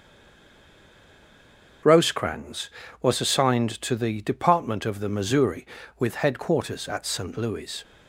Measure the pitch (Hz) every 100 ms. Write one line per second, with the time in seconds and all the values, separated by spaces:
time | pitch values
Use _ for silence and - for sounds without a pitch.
0 | _ _ - _ _ _ - - - _
1 | _ - _ _ _ _ _ _ 151 165
2 | - - 85 78 - - - - - -
3 | 131 123 127 - 131 120 117 - - 113
4 | 117 107 107 135 - 175 131 104 113 101
5 | 101 104 98 143 120 85 - - - _
6 | 120 - 147 123 - 156 - 90 - 104
7 | - - 90 87 113 85 76 - - -